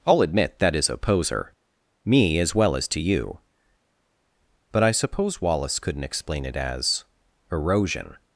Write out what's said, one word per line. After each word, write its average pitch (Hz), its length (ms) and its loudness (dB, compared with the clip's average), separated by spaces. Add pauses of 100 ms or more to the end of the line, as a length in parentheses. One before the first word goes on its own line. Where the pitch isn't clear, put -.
"I'll 156 160 6
admit 87 380 0
that 87 160 2
is 76 140 -2
a 60 80 -6
poser 82 560 -2 (520)
me 101 340 4
as 85 160 -2
well 104 200 4
as 65 140 -4
to - 100 -4
you. 80 420 -2 (1300)
But 107 100 2
I 113 100 4
suppose - 480 -4
Wallace 78 380 -2
couldn't 71 260 -6
explain 69 420 -6
it 65 120 -6
as 64 480 -4 (460)
erosion. 82 680 -2 (180)